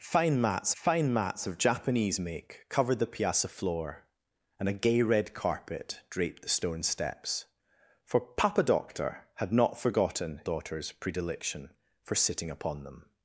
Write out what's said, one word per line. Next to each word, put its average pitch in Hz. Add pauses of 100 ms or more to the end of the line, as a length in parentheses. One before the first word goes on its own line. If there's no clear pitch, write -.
Fine 160
mats 104
fine 160
mats 107
of 90
Japanese 117
make 85
covered 127
the 113
piazza -
floor 82 (500)
and 98
a 98
gay 117
red 107
carpet -
draped 85
the -
stone 82
steps, - (580)
for -
Papa -
Doctor -
had 95
not 120
forgotten 90
daughter's 80
predilection 85 (320)
for -
sitting -
upon 73
them. 69 (140)